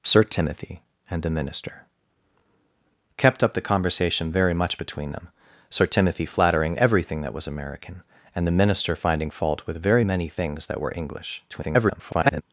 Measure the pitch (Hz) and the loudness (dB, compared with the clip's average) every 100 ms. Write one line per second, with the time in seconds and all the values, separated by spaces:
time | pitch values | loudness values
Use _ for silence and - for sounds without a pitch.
0 | - - 110 - 78 - - 87 _ _ | 6 4 4 0 -2 -4 -12 -14 _ _
1 | _ 85 80 80 69 - - - _ _ | _ -4 -2 -2 -4 -8 -12 -16 _ _
2 | _ _ _ _ _ _ _ _ _ _ | _ _ _ _ _ _ _ _ _ _
3 | _ - - - 117 - - 98 90 - | _ 2 2 4 -2 -2 0 0 0 0
4 | 87 - 80 90 92 85 90 - - - | -2 0 -2 2 2 2 -2 -2 -8 -8
5 | 73 - 87 _ _ _ _ - 95 - | -8 -8 -14 _ _ _ _ 2 2 4
6 | 95 - 80 - 87 82 80 85 123 101 | 2 0 -4 2 4 4 0 2 4 2
7 | 80 78 73 67 73 73 71 71 - 87 | 0 -6 -6 -8 -8 -8 -10 -12 -14 -16
8 | _ _ _ 90 85 87 101 95 - 82 | _ _ _ -2 2 4 4 2 -2 0
9 | 87 78 78 - 80 73 - 82 92 120 | 0 0 -2 -4 -2 -2 -6 -4 2 2
10 | 104 92 82 - 82 76 - 69 73 85 | 2 0 -2 -4 -4 -6 -8 -6 -6 -6
11 | 76 - - - _ - 80 87 110 - | -8 -10 -14 -16 _ -8 0 2 2 -2
12 | - 82 78 - _ | -4 0 0 0 _